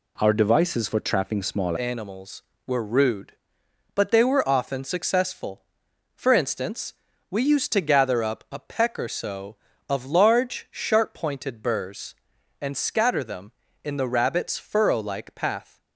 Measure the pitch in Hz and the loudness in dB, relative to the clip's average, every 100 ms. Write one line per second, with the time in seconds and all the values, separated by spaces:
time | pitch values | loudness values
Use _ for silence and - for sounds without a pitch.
0 | _ - 107 107 104 123 170 120 110 107 | _ 2 2 4 4 4 2 -2 -2 -4
1 | - 101 95 104 - 107 90 85 123 120 | 0 -2 0 -4 -4 -2 -2 -2 -2 -6
2 | 101 95 98 - _ _ - 123 107 123 | -8 -12 -14 -18 _ _ -4 -4 0 4
3 | 139 104 90 _ _ _ _ _ _ - | 4 2 -8 _ _ _ _ _ _ 0
4 | 196 226 247 277 135 135 - 131 135 180 | 4 4 4 2 2 0 0 -8 -4 -6
5 | - 185 185 - 107 98 _ _ _ _ | 0 0 0 -6 -10 -10 _ _ _ _
6 | _ _ 254 220 135 - 131 233 - _ | _ _ 2 2 2 -4 -6 -6 -12 _
7 | _ _ _ 202 269 294 - 208 151 143 | _ _ _ -2 2 2 2 -2 4 4
8 | 131 123 110 113 _ 135 _ - 233 - | 4 2 0 -4 _ -14 _ -2 -2 0
9 | 120 - 110 98 98 - _ _ - 139 | -8 -6 -6 -8 -10 -16 _ _ -4 -4
10 | 127 165 214 233 247 - - - - 220 | 0 4 6 4 0 -8 -14 -10 0 2
11 | 214 - 156 139 139 117 117 110 95 98 | 0 -4 -4 -4 -8 -4 -2 -2 -4 -12
12 | - _ _ _ _ _ 143 143 - - | -16 _ _ _ _ _ -8 -6 -4 0
13 | 233 185 113 92 101 _ _ _ 151 143 | 0 0 -6 -8 -10 _ _ _ -6 -4
14 | 127 120 127 160 - - - 208 208 120 | 0 2 2 0 -4 -10 -2 0 2 2
15 | 104 101 - - 147 101 - _ _ | -2 -6 -8 -6 -4 -4 -10 _ _